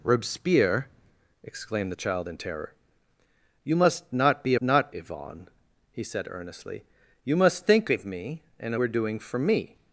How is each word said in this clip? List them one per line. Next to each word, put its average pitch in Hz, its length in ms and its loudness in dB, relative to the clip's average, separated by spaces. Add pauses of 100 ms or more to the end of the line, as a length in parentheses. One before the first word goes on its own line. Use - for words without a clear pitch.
"Robespierre?" 120 840 2 (560)
exclaimed 101 480 -6
the 90 40 -6
child 90 320 -4
in 85 100 -12
terror. 80 360 -10 (880)
"You 151 120 0
must 175 360 2
not 131 320 2
be 127 160 2
not, 131 340 2
Yvonne," 82 560 -12 (420)
he 113 120 -8
said 101 260 -8
earnestly; 92 540 -12 (400)
"you 139 120 0
must 180 300 4
think 220 240 4
of 113 160 0
me 98 380 -10 (160)
and 117 200 -4
are 123 80 2
doing 110 300 -2
for - 200 -8
me. 151 380 -2 (180)